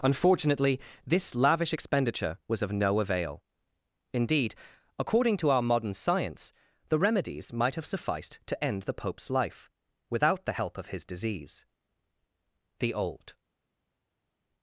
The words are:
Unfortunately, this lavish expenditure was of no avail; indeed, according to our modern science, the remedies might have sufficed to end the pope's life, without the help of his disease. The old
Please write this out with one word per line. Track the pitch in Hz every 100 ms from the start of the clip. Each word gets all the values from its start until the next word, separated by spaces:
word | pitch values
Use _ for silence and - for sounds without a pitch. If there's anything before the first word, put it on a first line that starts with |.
Unfortunately, | 131 139 180 180 151 143 139 131 - -
this | - 175 -
lavish | 120 135 156 165
expenditure | - - 139 123 - 87 90 -
was | 110
of | 98
no | 101 101 104
avail; | 98 92 80 73 _ _ _ _ _ _ _
indeed, | 123 117 151 113 - - - _ -
according | 131 226 240 208
to | 151
our | 131
modern | 120 120 110
science, | 98 - 185 101 - - _ _ _ _
the | 156
remedies | 196 226 92 73 -
might | 117 123 160
have | -
sufficed | 185 - 78 - -
to | - -
end | 143 98
the | 95 -
pope's | 101 - -
life, | 131 104 - - _ _ _ _
without | 117 151 190
the | - 98
help | 95 -
of | -
his | 92 -
disease. | 90 110 95 69 - _ _ _ _ _ _ _ _ _ _ _ _
The | 117
old | 104 92 - - - _ _ _ _ _ _ _ _ _ _ _ _